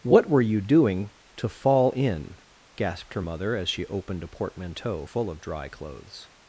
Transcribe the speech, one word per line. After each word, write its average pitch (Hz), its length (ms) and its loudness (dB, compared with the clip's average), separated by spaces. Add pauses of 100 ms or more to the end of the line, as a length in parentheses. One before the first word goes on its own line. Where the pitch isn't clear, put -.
"What 185 240 6
were 147 140 6
you 107 200 2
doing 104 500 4 (240)
to - 120 -6
fall 131 440 2
in?" 98 500 -2 (340)
gasped 90 380 -4
her 104 80 -4
mother, 90 380 -4
as 90 100 -4
she - 200 -4
opened 92 360 -6
a 82 60 -12
portmanteau 90 760 -8
full 107 300 -4
of 78 80 -12
dry 73 300 -8
clothes. - 580 -16 (220)